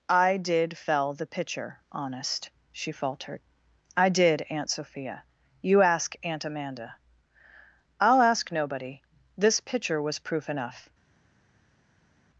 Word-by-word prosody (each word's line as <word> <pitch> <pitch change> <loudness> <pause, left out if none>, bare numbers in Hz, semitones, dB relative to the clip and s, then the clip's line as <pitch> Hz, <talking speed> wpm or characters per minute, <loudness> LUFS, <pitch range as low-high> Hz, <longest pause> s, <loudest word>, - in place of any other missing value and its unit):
"I 185 +1 +5
did 170 -2 0
fell 145 -2 0
the 155 +3 -8
pitcher, 175 -3 -7
honest," 130 -2 -5 0.2
she 160 - -6
faltered, 140 -2 -7 0.5
"I 185 +1 +6
did, 175 -4 +4
Aunt 150 -2 -5
Sophia. 140 -3 -8 0.4
You 195 +1 +6
ask 170 -3 +3
Aunt 160 -3 -4
Amanda." 140 -6 -8 1.0
"I'll 255 +2 +7
ask 230 -5 +4
nobody. 140 -4 -5 0.3
This 215 +3 +5
pitcher 225 - -2
was 150 +1 -2
proof 155 -2 -5
enough. 135 -5 -7
155 Hz, 115 wpm, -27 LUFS, 140-180 Hz, 1.0 s, I'll